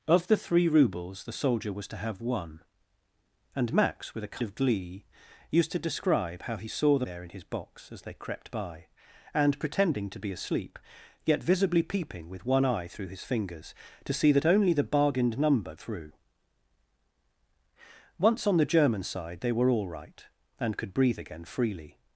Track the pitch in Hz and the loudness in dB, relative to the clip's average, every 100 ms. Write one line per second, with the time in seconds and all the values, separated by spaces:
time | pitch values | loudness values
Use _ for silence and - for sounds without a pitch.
0 | - 175 - 214 - 170 175 151 123 90 | 4 2 4 0 4 2 4 6 4 2
1 | 87 98 - - 139 117 104 101 - 101 | -8 -10 -12 -2 0 0 -2 -6 -8 -6
2 | 110 98 117 117 82 80 _ _ _ _ | -6 -4 -4 -4 -4 -12 _ _ _ _
3 | _ _ _ _ _ 139 117 165 113 - | _ _ _ _ _ -4 0 2 0 -4
4 | - 113 104 - 113 - 135 104 87 92 | -12 -10 -10 -6 -6 0 0 0 -4 -12
5 | _ _ - - _ 165 160 170 156 - | _ _ -20 -20 _ 0 2 -4 -6 -4
6 | 190 139 87 90 - 107 110 - 147 139 | 0 0 0 -6 -8 -6 -6 0 4 4
7 | 92 87 87 101 - 104 87 - - 117 | 0 -8 -10 -12 -8 -8 -8 -18 -16 -14
8 | - 90 - - - 117 92 80 - _ | -14 -12 -8 -10 -6 -6 -6 -10 -18 _
9 | _ - - 156 147 143 143 - 196 110 | _ -20 -6 2 2 2 -4 0 0 0
10 | 101 101 101 92 - 147 92 - _ - | -4 -6 -6 -6 -2 -4 -4 -14 _ -20
11 | - _ - 143 120 180 185 170 - 202 | -20 _ 0 0 2 2 4 2 2 -4
12 | - 87 82 92 113 131 135 104 87 - | -4 -10 -10 -8 0 2 2 0 -4 -8
13 | 92 92 - 120 95 82 - - - - | -8 -8 -2 -2 -2 -6 -14 -20 -20 -14
14 | - - 151 139 156 202 196 147 - 147 | -6 2 4 4 4 4 4 2 2 4
15 | 147 127 120 113 151 131 85 78 - 98 | 4 4 0 2 4 4 2 -10 -8 -8
16 | 78 _ _ _ _ _ _ _ _ _ | -8 _ _ _ _ _ _ _ _ _
17 | _ _ _ _ _ _ _ _ - - | _ _ _ _ _ _ _ _ -20 -20
18 | _ - 196 220 208 175 151 165 143 104 | _ 2 2 4 2 4 4 4 4 2
19 | 90 95 82 87 120 117 127 117 95 78 | -4 -8 -8 -4 -2 2 2 2 -2 -8
20 | 76 - - _ _ _ 113 104 98 110 | -12 -20 -20 _ _ _ -4 -4 -4 2
21 | 131 120 82 80 85 - 117 92 76 _ | 2 0 -8 -12 -10 -2 -2 -2 -12 _
22 | _ | _